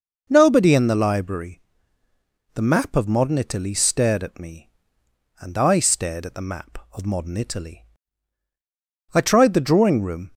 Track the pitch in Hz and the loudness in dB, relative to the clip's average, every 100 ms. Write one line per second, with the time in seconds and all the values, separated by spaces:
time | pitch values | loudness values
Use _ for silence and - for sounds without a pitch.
0 | _ _ _ 285 311 254 180 139 120 107 | _ _ _ 6 6 6 4 4 2 0
1 | 107 101 92 92 85 90 _ _ _ _ | 0 -2 -4 -8 -10 -18 _ _ _ _
2 | _ _ _ _ _ - 113 180 269 147 | _ _ _ _ _ -4 0 0 0 -4
3 | 104 113 131 151 117 101 95 101 - - | 0 0 0 -2 -4 -6 -6 -2 -2 0
4 | 117 104 90 - 85 82 _ _ _ _ | 0 0 -6 -12 -18 -18 _ _ _ _
5 | _ _ _ _ 92 90 143 190 - - | _ _ _ _ -12 -2 0 2 0 -2
6 | 87 82 90 - 95 90 - - - - | -6 -8 -12 -12 -12 -12 -14 -18 -16 -10
7 | 98 95 85 90 120 104 82 76 _ _ | -6 -6 -6 -8 -8 -10 -12 -18 _ _
8 | _ _ _ _ _ _ _ _ _ _ | _ _ _ _ _ _ _ _ _ _
9 | _ 170 - 220 254 180 131 185 220 127 | _ -2 2 4 4 2 2 2 4 0
10 | 92 85 95 | -2 -8 -10